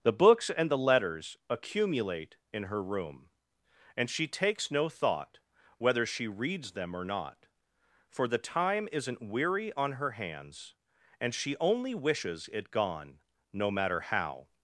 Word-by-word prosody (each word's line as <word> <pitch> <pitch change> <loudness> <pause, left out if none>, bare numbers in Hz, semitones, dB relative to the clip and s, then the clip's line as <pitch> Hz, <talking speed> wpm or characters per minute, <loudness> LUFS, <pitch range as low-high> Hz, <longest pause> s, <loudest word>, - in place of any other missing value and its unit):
The 115 - +5
books 225 +6 +9
and 160 0 +1
the 140 - +5
letters 130 -12 +3
accumulate 130 - -1
in 105 - -4
her 105 +1 -4
room, 90 -9 -6 0.7
and 120 0 +1
she 160 +6 0
takes 195 +5 +1
no 145 +3 +2
thought - - -1 0.4
whether 120 -1 +4
she 115 +1 -3
reads 130 - -4
them 90 0 -6
or 90 - -5
not, 100 +2 -6 0.6
for 130 - 0
the 120 0 +2
time 195 +5 0
isn't 125 -5 -4
weary 175 - 0
on 140 0 0
her 140 +1 -2
hands 80 -10 -9 0.5
and 120 0 -1
she 140 +4 -1
only 235 +9 +2
wishes 145 - -1
it - - -6
gone, 75 -2 -2 0.3
no 100 +1 0
matter 95 -3 +1
how. 65 -4 -2
120 Hz, 150 wpm, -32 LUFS, 95-160 Hz, 0.7 s, books